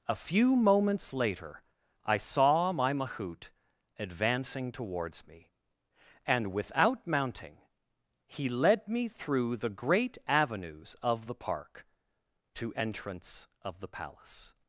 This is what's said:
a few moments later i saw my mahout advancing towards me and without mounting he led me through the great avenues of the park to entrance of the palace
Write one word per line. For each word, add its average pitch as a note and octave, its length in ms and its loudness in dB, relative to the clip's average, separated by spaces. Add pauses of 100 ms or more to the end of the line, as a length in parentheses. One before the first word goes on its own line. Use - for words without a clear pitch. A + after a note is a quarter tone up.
a - 80 0
few A#3+ 400 2
moments G3+ 580 4
later F#2+ 500 -2 (420)
i G#2+ 120 4
saw D3+ 540 4
my C#3+ 240 2
mahout A#2 580 -6 (460)
advancing A#2+ 720 -2
towards F2+ 560 -6
me D#2+ 240 -20 (720)
and A2+ 280 0
without D#3 540 2
mounting C3 500 -4 (720)
he C#3 200 -6
led C#3 400 4
me A#3+ 200 -2
through B2 500 0
the A#2 120 -4
great E3+ 480 0 (100)
avenues G2+ 760 0
of A#2 280 0
the A#2 80 -6
park - 520 -6 (680)
to A#2 180 -6
entrance G#2 760 -6 (140)
of F#2 180 -10
the F#2+ 80 -10
palace - 680 -14 (140)